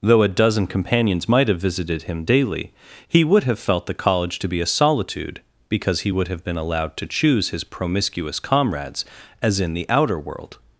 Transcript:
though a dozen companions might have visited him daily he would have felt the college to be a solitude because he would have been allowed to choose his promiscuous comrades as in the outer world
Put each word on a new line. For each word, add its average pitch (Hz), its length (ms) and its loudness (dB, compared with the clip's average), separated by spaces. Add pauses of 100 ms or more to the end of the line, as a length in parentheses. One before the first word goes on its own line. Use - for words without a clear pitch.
though 110 200 6
a 104 40 4
dozen 107 380 2
companions 101 640 0
might 127 180 4
have 95 120 0
visited 87 440 -2
him 82 220 -6
daily 95 500 0 (340)
he 165 180 4
would 180 180 4
have 123 160 -2
felt - 280 0
the 92 60 -4
college 90 460 0
to - 80 -4
be 87 140 -2
a 85 60 -2
solitude 117 720 -2 (260)
because 98 340 -2
he 104 100 -2
would 92 180 0
have 87 160 -6
been 85 140 -4
allowed 80 400 -4
to - 100 -8
choose 135 420 0
his 80 140 -6
promiscuous 87 760 -4
comrades 143 680 -2 (360)
as 101 180 0
in 82 140 -2
the 85 140 -4
outer 120 320 2
world - 380 -12 (220)